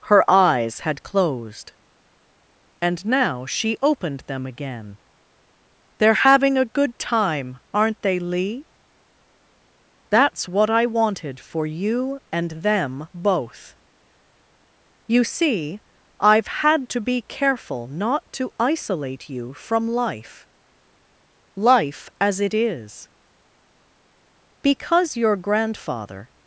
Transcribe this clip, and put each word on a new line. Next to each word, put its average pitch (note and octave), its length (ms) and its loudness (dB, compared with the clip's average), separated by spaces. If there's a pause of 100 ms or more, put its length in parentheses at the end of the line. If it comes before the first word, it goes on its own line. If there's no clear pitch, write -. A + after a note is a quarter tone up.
Her G#3 240 6
eyes D3 520 4
had D3+ 220 -4
closed, C3 680 -4 (1080)
and F3 240 -4
now G3+ 400 0
she A3 360 -4
opened F#3 440 0
them C3 200 -6
again. A#2+ 520 -10 (1000)
"They're G#3+ 260 4
having C4+ 340 6
a B3+ 120 2
good C#4 300 0
time, D3+ 600 -2 (140)
aren't G#3+ 280 0
they, F#3 180 0
Lee? F#3 480 -4 (1400)
That's B3+ 400 2
what G3+ 220 2
I A3+ 160 2
wanted G#3+ 540 -2
for D#3 260 -4
you A3+ 540 -4 (120)
and E3+ 200 -2
them D#3+ 600 -2
both. E3+ 640 -4 (1300)
You A#3+ 160 4
see, G#3 580 -2 (380)
I've G#3+ 280 6 (140)
had D4+ 280 2
to A#3+ 120 -4
be B3 220 -2
careful F#3+ 640 -4
not G3+ 460 -4
to - 260 -6
isolate E3+ 720 -4
you B2+ 240 -8
from A3+ 340 -2
life A3+ 580 -4 (1080)
life G3+ 520 2 (140)
as G3 180 0
it G3+ 140 -2
is. F#3 560 -4 (1500)
Because E4 540 2
your A3 200 2
grandfather F3 960 -4 (160)